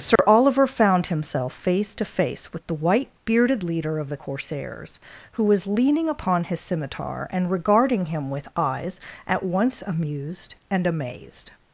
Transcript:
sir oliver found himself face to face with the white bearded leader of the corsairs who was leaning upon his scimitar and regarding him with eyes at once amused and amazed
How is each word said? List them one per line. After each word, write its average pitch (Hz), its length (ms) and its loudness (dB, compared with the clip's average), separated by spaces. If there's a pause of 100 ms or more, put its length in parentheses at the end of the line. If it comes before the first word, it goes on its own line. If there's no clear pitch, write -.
sir - 240 4
oliver 254 400 6
found 196 400 2
himself 143 480 -4
face 185 400 -2
to 214 120 -4
face - 460 -4
with - 140 -10
the - 80 -4
white 170 360 2 (140)
bearded 240 380 2
leader 160 380 -2
of 143 100 -6
the 147 80 -6
corsairs 135 800 -8 (360)
who 220 100 0
was 208 220 4
leaning 277 420 2
upon 185 380 0
his 170 160 -4
scimitar 139 720 -6
and 180 180 0
regarding 208 540 4
him 151 240 -4
with 139 260 -6
eyes 131 420 -2 (300)
at - 160 -2
once 190 420 0
amused 156 680 -4 (140)
and 180 160 0
amazed - 680 -4 (220)